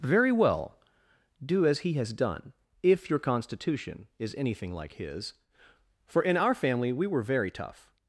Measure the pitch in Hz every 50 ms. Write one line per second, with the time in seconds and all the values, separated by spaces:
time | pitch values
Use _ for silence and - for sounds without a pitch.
0 | 156 127 160 220 247 262 247 226 208 127 87 78 73 - - _ _ _ _ _
1 | _ _ _ _ _ _ _ _ 135 139 180 196 170 147 147 151 - 180 160 143
2 | 117 110 113 - 131 107 78 - - 139 - _ _ _ _ _ - 180 190 180
3 | - - 156 143 - 143 123 120 113 - 117 - - 175 151 131 - - - -
4 | 104 _ _ _ 113 110 - - 139 123 107 - 98 90 90 82 78 76 - -
5 | 92 73 71 90 - - - _ _ _ _ _ - - _ _ _ _ _ _
6 | _ _ - 170 160 180 175 131 185 240 - - - 131 127 120 123 123 123 135
7 | 185 202 185 131 107 113 135 131 104 92 - - 90 - - - - _ _ _
8 | _